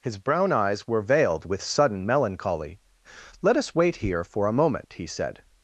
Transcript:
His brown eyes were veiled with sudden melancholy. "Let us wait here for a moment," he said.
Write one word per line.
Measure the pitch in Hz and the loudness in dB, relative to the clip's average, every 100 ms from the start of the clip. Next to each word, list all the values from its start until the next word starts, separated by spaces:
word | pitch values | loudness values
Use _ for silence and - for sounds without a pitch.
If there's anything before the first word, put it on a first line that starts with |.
His | 127 101 | -8 -6
brown | 127 160 190 | -2 0 2
eyes | 131 101 101 - | 2 2 -2 -2
were | 113 | -2
veiled | 101 147 117 80 | 2 2 4 0
with | 85 98 | -2 -6
sudden | - - 143 98 95 | -2 2 2 0 0
melancholy. | 139 113 92 101 82 76 90 _ _ - - - - | 0 0 -2 -4 -4 -6 -14 _ _ -20 -20 -20 -2
"Let | 180 | 2
us | 254 - | 2 0
wait | 160 175 - | 2 0 0
here | 101 85 | -2 -2
for | 87 107 101 | -4 -2 0
a | |
moment," | 117 160 101 - - | 2 2 0 -8 -12
he | - | -10
said. | - 73 - _ _ | -6 -6 -6 _ _